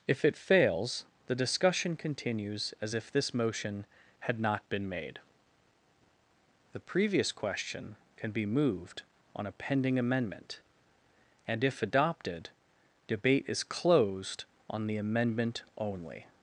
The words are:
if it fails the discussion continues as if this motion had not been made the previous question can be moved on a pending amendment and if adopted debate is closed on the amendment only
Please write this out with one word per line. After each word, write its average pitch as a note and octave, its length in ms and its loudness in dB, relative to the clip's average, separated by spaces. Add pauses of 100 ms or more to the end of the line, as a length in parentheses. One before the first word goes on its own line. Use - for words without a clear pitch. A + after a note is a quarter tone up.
if C#3 180 2
it D3+ 100 6
fails A#2 680 4 (240)
the C3 80 0
discussion F3 600 2
continues A2 840 -4
as A2 140 -4
if A2+ 180 -6
this C#3 220 0
motion G#2+ 520 -2 (340)
had A#2 200 -4
not G#2+ 300 0
been G2 180 -2
made E2 320 -6 (1500)
the G#2 60 -8
previous F#3 520 2
question F#2+ 640 -6 (240)
can A2 120 -4
be G#2+ 140 0
moved G#2 560 0 (340)
on G#2 100 -6
a G2 60 -6
pending C3 480 0
amendment A#2+ 600 -2 (880)
and A2+ 160 0
if C3+ 200 0
adopted A2+ 680 0 (580)
debate C3 400 2
is - 160 -4
closed G#2 840 2 (240)
on G#2+ 180 -2
the G#2+ 100 -2
amendment A#2 680 0 (140)
only F2+ 520 -8 (140)